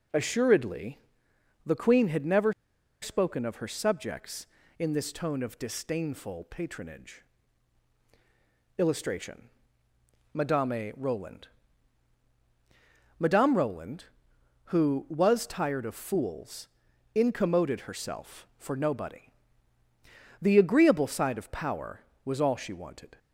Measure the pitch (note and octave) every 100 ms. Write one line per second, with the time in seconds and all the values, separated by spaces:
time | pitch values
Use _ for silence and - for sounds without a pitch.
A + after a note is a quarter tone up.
0 | _ D3+ C3+ A3+ B3+ F#3+ A2+ - G2 -
1 | _ _ _ _ _ _ - D#3+ - B3
2 | G#3 D#3 C#3+ G3 G#3+ - _ _ _ _
3 | - - F3 C#3 A#2 - A2 - G#3+ F#3
4 | A2+ C2+ - - - _ _ _ E3 D3+
5 | C#3 - E3 C#3 A#2+ - A#2+ - - D#3+
6 | D#3+ B2+ G#2 E2+ - - E3+ - E2 C#2
7 | B1+ - _ _ _ _ _ _ _ _
8 | _ _ _ _ _ _ _ - E3 C#3+
9 | C#3+ F#2 - - - _ _ _ _ _
10 | _ _ _ D3+ C#3+ D3 C3 A#2+ G#2+ -
11 | C3+ A2+ F2 G1+ - _ _ _ _ _
12 | _ _ _ _ _ _ _ _ _ _
13 | _ _ E3 F#3+ C#4 A3+ B2 E2+ E2+ D#3
14 | - _ _ _ _ _ - F3 D3+ C3+
15 | - D3+ F#3+ A#3 - - D3 C#3 A2+ -
16 | - F#3+ G#2+ D2+ - - - _ _ _
17 | _ G#3+ A#3+ - F#3 F3 D#3+ A2 - -
18 | - B1 - - - _ - C3+ D3+ B2
19 | F2+ - _ _ _ _ _ _ _ _
20 | - - - - F#3+ G3+ E3+ C4 E4 E3+
21 | C3+ - C#3 A2 - - D3+ F2+ A#1 -
22 | _ _ - C3+ C#3+ B2 - F2 E2 -
23 | - - _